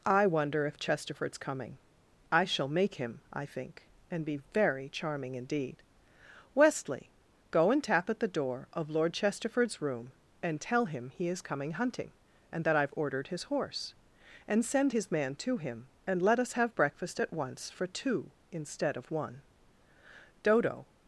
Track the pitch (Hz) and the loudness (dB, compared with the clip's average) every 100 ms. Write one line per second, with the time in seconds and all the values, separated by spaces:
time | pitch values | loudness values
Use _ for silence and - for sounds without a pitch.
0 | - 196 208 160 147 151 147 - - 151 | 4 4 6 4 2 0 -2 -4 -2 -2
1 | - 151 143 - - 135 117 131 _ _ | -2 -6 -6 -4 -6 -6 -8 -12 _ _
2 | _ _ _ 160 196 - 139 160 202 - | _ _ _ 4 4 0 0 2 0 0
3 | 120 123 _ - 143 - 131 - - - | -8 -8 _ -10 -8 -8 -10 -14 -20 -20
4 | _ 175 156 147 - 214 190 135 135 - | _ -4 -4 -6 -2 2 2 2 -6 -6
5 | 160 143 127 131 131 151 131 - _ _ | -4 -4 -6 -8 -4 -2 -2 -8 _ _
6 | _ _ - - - 262 302 - - 135 | _ _ -20 -20 -6 6 6 6 -6 -8
7 | - _ _ _ _ 175 170 285 254 170 | -8 _ _ _ _ 4 6 4 4 2
8 | 175 220 220 165 135 123 143 - 156 156 | 2 -2 -2 0 -2 -4 -6 -6 0 2
9 | 165 - 208 - 226 - 240 - 147 123 | 2 2 -2 0 -4 0 0 0 -4 -4
10 | 123 _ _ _ 175 151 - 240 214 147 | -8 _ _ _ -4 -4 0 2 2 -4
11 | 123 - 175 180 - 139 143 165 247 - | -8 -4 -2 -2 -4 -4 -4 -2 -2 -2
12 | - _ _ _ _ 165 160 151 143 - | -10 _ _ _ _ 0 4 4 2 0
13 | 143 135 139 180 - 285 - - - - | -2 -2 -4 -8 -2 -2 -2 -6 -10 -14
14 | _ _ - - - 214 240 269 277 226 | _ _ -20 -20 0 0 2 2 2 0
15 | 190 160 135 139 247 247 147 117 127 _ | 0 0 0 -4 -4 -4 -4 -8 -14 _
16 | - 185 190 233 247 240 240 - 147 - | -4 2 4 4 2 0 0 2 0 0
17 | 180 - - 165 127 123 - - 185 - | -8 -4 -4 -4 -6 -8 -14 -6 -6 -4
18 | 269 185 - _ _ 165 147 - 156 127 | -2 -2 -4 _ _ -10 -10 -2 -2 -2
19 | - 156 123 127 _ _ _ _ _ _ | -6 -6 -6 -10 _ _ _ _ _ _
20 | - - - _ 208 220 160 - - _ | -20 -20 -20 _ 4 4 4 -4 -16 _